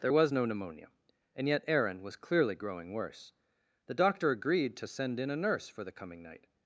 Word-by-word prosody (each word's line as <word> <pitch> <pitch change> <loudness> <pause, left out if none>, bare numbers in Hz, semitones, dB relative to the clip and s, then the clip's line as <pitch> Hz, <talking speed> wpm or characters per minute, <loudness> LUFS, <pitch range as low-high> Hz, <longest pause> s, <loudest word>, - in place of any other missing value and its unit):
There 130 - +2
was 155 0 +6
no 130 -3 +2
pneumonia. 100 -8 -6 0.5
And 135 +2 -2
yet 145 -1 +2
Aaron 105 -12 +2
was 100 0 -11
clearly 170 -2 +2
growing 90 -3 -8
worse. 110 0 -8 0.5
The - - -7
doctor 195 +2 +4
agreed 135 -10 +1
to - - -8
send 130 -2 -4
in 130 +2 -2
a 145 - -2
nurse 210 +6 0
for 105 - -10
the 95 - -10
coming 85 -3 -14
night. 80 -1 -18
125 Hz, 205 wpm, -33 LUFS, 95-145 Hz, 0.5 s, was